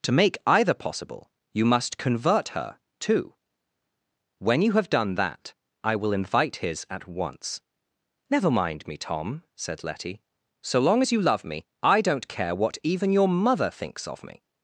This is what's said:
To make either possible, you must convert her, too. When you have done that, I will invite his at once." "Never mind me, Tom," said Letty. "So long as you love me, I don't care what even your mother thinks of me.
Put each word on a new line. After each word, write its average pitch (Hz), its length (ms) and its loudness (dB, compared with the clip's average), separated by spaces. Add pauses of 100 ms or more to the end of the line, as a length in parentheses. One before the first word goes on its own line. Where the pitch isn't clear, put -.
To - 80 -2
make 175 260 4 (100)
either 180 260 4
possible, - 560 -8 (240)
you 107 120 2
must 120 320 2
convert 131 520 0
her, 58 280 -8 (220)
too. - 360 -2 (1040)
When 113 220 2
you 220 100 2
have 202 180 0
done 107 260 0
that, 90 380 -4 (300)
I 110 120 0
will 104 180 0
invite 110 440 0
his 82 320 -6
at 92 180 -10
once." 85 540 -6 (680)
"Never 247 200 2
mind 87 380 0
me, 76 100 -8
Tom," 87 460 -6 (120)
said - 280 -8
Letty. 90 380 -8 (400)
"So - 180 0
long 185 220 4
as 254 120 0
you 226 80 2
love 131 240 2
me, 78 200 -8 (180)
I 185 200 4
don't 151 260 0
care 87 260 -2
what 101 300 -2
even 185 280 0
your 196 160 4
mother 180 420 2
thinks - 380 -10
of - 160 -12
me. 50 180 -18 (220)